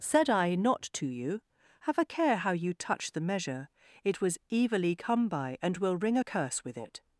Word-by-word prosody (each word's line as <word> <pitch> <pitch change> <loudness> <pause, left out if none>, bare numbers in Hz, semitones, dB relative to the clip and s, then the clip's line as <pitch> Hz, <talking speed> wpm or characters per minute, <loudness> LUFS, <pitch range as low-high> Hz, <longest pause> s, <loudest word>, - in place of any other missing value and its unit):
Said 305 -3 +5
I 180 -4 +4
not 245 +8 +2
to - - -3
you, 135 - -4 0.4
Have 305 0 -1
a 335 - +4
care 310 -6 +2
how 190 0 +1
you 175 0 -1
touch 175 - -3
the 160 - -4
measure, 160 -7 -3 0.3
it 195 -3 -1
was 180 -3 +2
evilly 215 -7 +2
come 235 +5 +1
by 130 -9 -4
and 180 +1 -1
will 185 -2 +1
ring 225 +6 +2
a - - +4
curse 140 - -2
with 125 - -9
it? 115 -2 -11
185 Hz, 210 wpm, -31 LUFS, 165-235 Hz, 0.4 s, Said